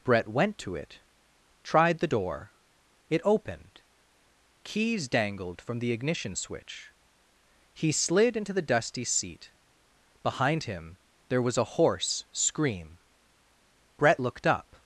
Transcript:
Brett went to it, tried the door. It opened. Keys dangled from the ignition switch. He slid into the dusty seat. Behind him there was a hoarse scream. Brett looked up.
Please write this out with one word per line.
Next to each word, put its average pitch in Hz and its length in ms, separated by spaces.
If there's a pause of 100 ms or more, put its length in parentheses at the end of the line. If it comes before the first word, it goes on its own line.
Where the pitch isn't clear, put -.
Brett 117 240
went 156 320
to 92 160
it, - 240 (640)
tried 165 360
the 170 80
door. 95 460 (580)
It 165 160
opened. 92 560 (840)
Keys 214 460
dangled 98 520
from 120 180
the 120 140
ignition 117 420
switch. - 580 (800)
He 160 180
slid 220 460
into 208 160
the 185 80
dusty 120 440
seat. - 460 (720)
Behind 135 420
him 87 340 (300)
there 127 120
was 120 160
a 117 80
hoarse - 680
scream. 90 680 (960)
Brett 147 240
looked 123 280
up. 113 280 (100)